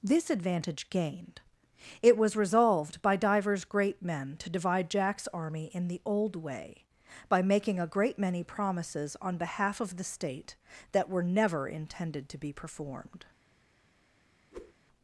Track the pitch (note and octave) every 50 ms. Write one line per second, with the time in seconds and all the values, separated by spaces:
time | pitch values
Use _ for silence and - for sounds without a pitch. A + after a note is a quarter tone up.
0 | - G3 C#4 E4 - - D#4 G3 E3+ F#3 F3 E3+ D3+ F3+ D3+ - - _ - F#3
1 | E3 D3 - F3 - - _ - _ _ _ _ _ _ _ _ - - - -
2 | - A#3+ A#3+ G#3+ A3 G#3+ G#3+ G#3+ G#3 F3 G3+ A3+ A#3+ A3+ G3 D#3+ D3 D#3 - -
3 | - G3+ G3 F#3 A3 G3+ G3+ G#3 G3 G#3 G3+ F#3+ - _ - G3+ G3 G3 F#3+ _
4 | F3+ F3 D#3+ C#3+ C3+ C3+ D3 - - F3 E3 F#3 E3 F#3 F3 F#3+ F#3 E3 - G3+
5 | F#3+ G3 G3+ - - - - F3 D#3+ D#3 D#3 D#3+ D#3 - - F3+ F3 F3 F3 -
6 | _ - G3+ G#3 G#3+ G#3+ F#3 F3 D#3+ D3 B2+ G#2 - - - - _ _ _ _
7 | _ - - - - - F#3+ F#3 F#3 F#3+ G3 G#3 - A3+ G3 F3+ F3 E3 - G3
8 | G#3 C4 - - G3+ F#3 F3+ F3 E3+ - - - G#3 F#3+ F3+ F3 E3 - - D#3
9 | D3 D3 - - - F#3 F3+ E3 F3 E3 - - G3+ G3+ G3 - A#3+ F#3 F3+ F3
10 | F#3+ - - - - D3 B2+ C#3+ - - - _ _ _ - - - _ - G3
11 | - - F#3+ F3+ F3 F3 F#3 G#3 A3 G3+ E3+ D3 C3+ - - D#3 D#3 - - -
12 | F3 E3 D3 D3 C#3 - - C#3+ D3+ D3 C#3 - - D#3 - - D3+ C#3+ C3 -
13 | - - - F3 - - _ _ _ _ _ _ _ _ _ _ _ _ _ _
14 | _ _ _ _ _ _ _ _ _ _ - - - - _ _ _ _ _ _